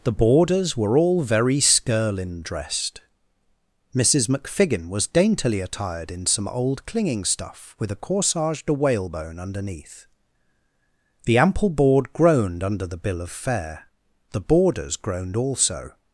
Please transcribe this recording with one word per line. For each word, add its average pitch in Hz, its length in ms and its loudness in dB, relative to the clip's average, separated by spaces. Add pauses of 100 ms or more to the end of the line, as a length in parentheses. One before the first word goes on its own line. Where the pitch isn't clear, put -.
The 127 80 0
boarders 160 640 4
were 110 220 2
all 175 240 4
very 123 380 2
skirlin 101 800 2
dressed: - 600 -8 (920)
Missus 123 360 2
McFiggin 131 600 -2
was 98 180 -4
daintily 165 540 0
attired 87 500 -8
in 90 160 -8
some 101 220 -2
old 127 380 -4
clinging 143 400 -2
stuff - 520 -8
with 104 140 -4
a 95 80 -8
corsage 160 640 -2
de 160 100 -2
Whalebone 92 680 -2
underneath. 95 680 -10 (1160)
The 117 140 4
ample 190 300 4
board 139 460 2
groaned 110 500 2
under 98 220 -2
the 87 100 -8
bill 87 240 -4
of 87 100 -8
fare. 82 600 -6 (420)
The 107 80 -4
boarders 156 560 2
groaned 92 400 -6
also. 120 600 -2 (180)